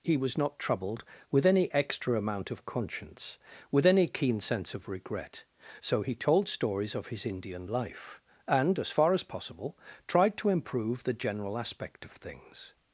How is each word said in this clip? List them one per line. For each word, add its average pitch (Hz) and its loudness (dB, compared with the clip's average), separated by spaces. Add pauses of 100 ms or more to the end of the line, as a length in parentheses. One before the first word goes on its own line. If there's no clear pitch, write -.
He 160 2
was 131 0
not 147 0
troubled 101 -2 (260)
with 139 4
any 185 6
extra 139 0
amount 104 -2
of - -8
conscience, - -8 (320)
with 139 4
any 185 6
keen 120 0
sense 104 -4
of - -10
regret, - -8 (360)
so 110 0
he 120 -2
told 180 4
stories 104 -2
of 101 -6
his 113 -8
Indian 92 -6
life, - -6 (260)
and 151 2
as - -4
far 156 4
as 190 0
possible - -10 (300)
tried 202 4
to 208 2
improve 127 0
the 127 0
general 104 -4
aspect - -8
of - -18
things. - -16 (200)